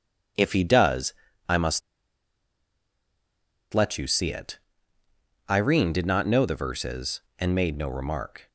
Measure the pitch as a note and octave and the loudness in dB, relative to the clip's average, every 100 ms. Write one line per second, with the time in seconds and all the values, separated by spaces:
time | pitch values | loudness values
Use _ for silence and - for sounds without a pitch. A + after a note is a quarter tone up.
0 | _ _ _ - G2 G2 F2 B2 E2+ C2 | _ _ _ 0 2 2 4 6 6 2
1 | - _ _ _ - F2 E2 - _ _ | -6 _ _ _ -2 0 0 -2 _ _
2 | _ _ _ _ _ _ _ _ _ _ | _ _ _ _ _ _ _ _ _ _
3 | _ _ _ _ _ _ _ G#2+ G#2 - | _ _ _ _ _ _ _ 0 0 -2
4 | C#2 - E2+ - - - _ _ _ _ | -4 -2 -2 -4 -12 -18 _ _ _ _
5 | _ _ _ _ - G2 A2 D#3+ F2+ D#2+ | _ _ _ _ -2 0 4 2 2 0
6 | F2 F#2+ F2 B2 A#2 D2+ C2 B1+ B1 B1+ | 0 0 2 2 2 -2 -4 -6 -8 -6
7 | A#1+ - _ _ F2+ F#2 F2 D2 C#2+ C2 | -8 -10 _ _ 0 0 0 -2 -6 -4
8 | C2+ D2+ - - - | -4 -6 -8 -14 -20